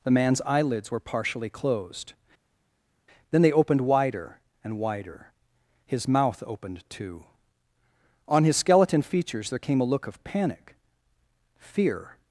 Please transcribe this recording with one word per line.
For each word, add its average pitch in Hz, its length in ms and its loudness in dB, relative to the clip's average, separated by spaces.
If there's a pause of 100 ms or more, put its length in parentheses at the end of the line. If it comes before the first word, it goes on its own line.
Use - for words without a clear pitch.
The 131 80 0
man's 127 340 4
eyelids 131 480 -2
were 117 100 -4
partially 113 480 -6
closed. - 640 -4 (1200)
Then 160 100 4
they 160 100 6
opened 147 300 2
wider 131 580 -2 (240)
and 110 140 -8
wider. 104 540 -8 (560)
His 123 200 -4
mouth 135 380 0
opened 98 440 -12
too. 87 360 -12 (1000)
On 156 180 4
his 156 120 4
skeleton 180 460 4
features 143 480 -6
there 127 100 -6
came 139 200 0
a 127 80 0
look 131 200 -4
of - 160 -14
panic - 520 -6 (840)
fear. - 580 -4 (140)